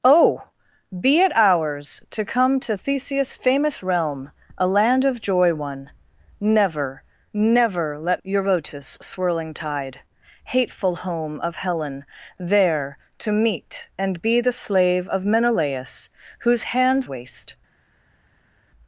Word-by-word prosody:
Oh! 280 +7 +6 0.6
be 275 - +4
it 375 -1 +5
ours 160 -9 +2
to 215 - -3
come 255 +4 +2
to 220 - -1
Theseus' 275 +4 -1
famous 275 0 +1
realm, 155 -7 -2 0.3
a 185 - +1
land 220 +8 +3
of 255 -4 0
joy 180 -4 +3
one 140 -3 -8 0.5
Never, 175 -11 +1 0.3
never 210 -9 +2
let 180 +3 -1
Eurotas' 190 -8 -1
swirling 165 -4 -2
tide, 140 -4 -5 0.5
hateful 225 -7 -1
home 160 -4 -6
of 170 0 -4
Helen, 150 -6 -4 0.3
there 175 -7 +1 0.2
to 215 - -1
meet 215 -5 -1
and 190 -3 -2
be 230 +2 +2
the 250 +1 +1
slave 180 -4 +2
of 190 0 -2
Menelaus, 205 - +1 0.3
whose 240 -1 +3
hand 255 +2 +1
waste 125 -1 -7
185 Hz, 120 wpm, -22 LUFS, 155-235 Hz, 0.6 s, Oh